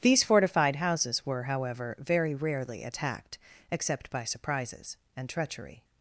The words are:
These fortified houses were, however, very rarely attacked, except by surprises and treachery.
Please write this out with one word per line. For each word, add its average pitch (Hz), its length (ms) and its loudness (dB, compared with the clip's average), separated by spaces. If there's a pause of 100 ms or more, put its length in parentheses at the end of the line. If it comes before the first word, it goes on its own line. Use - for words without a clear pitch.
These 254 220 6
fortified 175 540 6
houses 160 480 0
were, 127 180 -2
however, 123 540 -4
very 160 380 2
rarely 135 480 -4
attacked, - 560 -6 (320)
except - 400 -4
by 120 140 -4
surprises - 720 -6 (200)
and 127 120 -6
treachery. - 540 -6 (180)